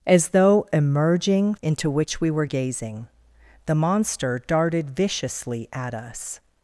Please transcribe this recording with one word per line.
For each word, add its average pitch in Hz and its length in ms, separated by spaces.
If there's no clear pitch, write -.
As 175 240
though 196 440
emerging 175 880
into 156 280
which 147 300
we 165 100
were 151 160
gazing, 123 640
the 156 100
monster 156 720
darted 160 480
viciously 123 760
at 123 220
us. 117 460